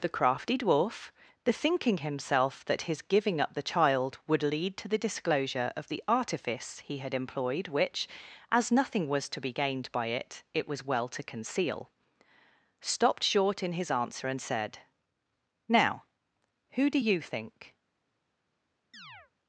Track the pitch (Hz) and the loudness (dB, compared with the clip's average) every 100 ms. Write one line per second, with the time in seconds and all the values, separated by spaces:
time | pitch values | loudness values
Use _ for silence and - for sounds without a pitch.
0 | 175 - 131 135 - 262 226 143 202 - | -2 2 2 2 -2 0 4 4 2 -4
1 | - _ - _ - - 311 349 254 180 | -16 _ -20 _ -2 2 2 2 2 0
2 | 147 143 - 135 135 - - 139 - 156 | -2 -6 2 4 4 0 -4 -2 -2 -4
3 | - 202 208 160 135 - - 180 151 135 | 2 2 4 0 0 -2 -2 4 6 4
4 | 131 - - 156 147 151 185 190 190 214 | 0 -6 0 2 2 0 -4 -6 -4 -2
5 | 220 - - 147 135 131 123 - - 160 | -2 -2 2 2 2 -2 -2 -4 -8 -6
6 | - 240 240 147 - 113 - - - 143 | 0 0 0 -4 -4 -6 -8 -14 -8 -6
7 | 135 131 127 - 127 147 190 143 - - | -4 -4 -4 -2 -2 -2 -2 0 0 -2
8 | - - - - - 233 214 240 269 214 | -10 -12 -18 -20 0 0 4 2 4 0
9 | 147 143 - - 127 123 139 131 123 123 | 0 0 -2 -6 -4 -2 -2 -2 -4 -4
10 | 117 120 - - _ 160 - 139 131 127 | -2 -4 -6 -16 _ -6 -4 -6 -2 -2
11 | 123 - - 117 110 - 160 - - _ | -2 -8 -10 -10 -6 -2 -2 -4 -10 _
12 | _ _ _ _ _ _ _ _ - - | _ _ _ _ _ _ _ _ -6 2
13 | 233 - - 208 196 196 180 170 180 127 | 2 4 2 4 2 0 -4 -2 0 0
14 | 117 - 135 131 - 117 107 - _ _ | 0 -4 -4 -4 -2 -2 -4 -8 _ _
15 | _ _ _ _ _ _ - 226 120 - | _ _ _ _ _ _ 2 4 4 0
16 | _ _ _ _ _ _ _ - 277 285 | _ _ _ _ _ _ _ 0 2 2
17 | 220 180 - 117 110 _ - _ _ _ | 2 0 0 -8 -8 _ -20 _ _ _
18 | _ _ _ _ _ _ _ _ _ 1077 | _ _ _ _ _ _ _ _ _ -20
19 | 1077 807 571 _ | -18 -20 -20 _